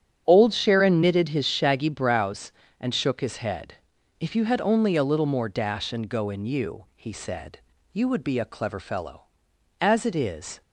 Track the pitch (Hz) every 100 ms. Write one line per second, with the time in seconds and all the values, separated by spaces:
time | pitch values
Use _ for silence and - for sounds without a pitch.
0 | _ _ - 185 233 - - 190 196 170
1 | 175 175 160 151 127 - 147 135 156 147
2 | 127 117 98 101 - _ _ _ 123 -
3 | 143 127 123 - 110 85 - - _ _
4 | _ _ 165 226 220 247 196 226 214 165
5 | 135 156 147 135 113 120 104 101 - 117
6 | 107 117 104 98 104 143 98 - - _
7 | 117 101 - 87 - - _ _ _ 190
8 | 254 240 139 123 107 - 107 98 - 98
9 | 78 - _ _ _ _ _ _ 185 226
10 | 240 160 113 80 - - _